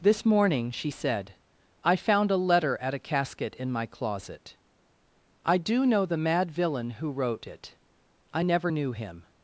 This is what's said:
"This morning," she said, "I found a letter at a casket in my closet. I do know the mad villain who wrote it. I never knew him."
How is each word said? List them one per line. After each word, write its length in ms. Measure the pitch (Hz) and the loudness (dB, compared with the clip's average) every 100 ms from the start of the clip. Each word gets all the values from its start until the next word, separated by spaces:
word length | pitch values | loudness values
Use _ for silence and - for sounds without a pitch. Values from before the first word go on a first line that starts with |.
"This 220 | 185 214 | 4 4
morning," 460 | 220 208 202 135 120 | 4 4 4 2 -2
she 180 | - 151 | -4 -6
said, 460 | - 139 110 92 - _ _ _ _ | -4 -2 -2 -4 -16 _ _ _ _
"I 140 | 165 185 | 0 2
found 340 | - 202 208 | 2 2 4
a 60 | 196 | 0
letter 400 | 185 175 151 123 | 4 4 4 -2
at 140 | 131 | -2
a 60 | 135 | -6
casket 540 | - 143 139 - 117 | -2 -2 -2 -6 -8
in 140 | - 131 | -4 -4
my 160 | 120 | -2
closet. 720 | 113 - 117 101 - 78 - - _ _ _ _ _ _ _ _ | -4 -4 -4 -4 -8 -16 -16 -20 _ _ _ _ _ _ _ _
I 120 | - 180 | 0 0
do 280 | 165 240 | 2 2
know 200 | 262 214 | 4 2
the 100 | 185 | 2
mad 340 | 160 160 170 180 | 0 2 0 0
villain 400 | 156 175 135 117 | -2 -2 -2 -6
who 200 | 113 151 | -6 -6
wrote 340 | 135 127 110 | -2 -2 -2
it. 300 | - 78 - _ _ _ _ _ _ | -8 -16 -18 _ _ _ _ _ _
I 100 | 165 | -2
never 280 | 180 175 175 | 0 0 0
knew 240 | 156 139 | -2 -2
him." 340 | 117 101 87 85 _ | -4 -8 -12 -20 _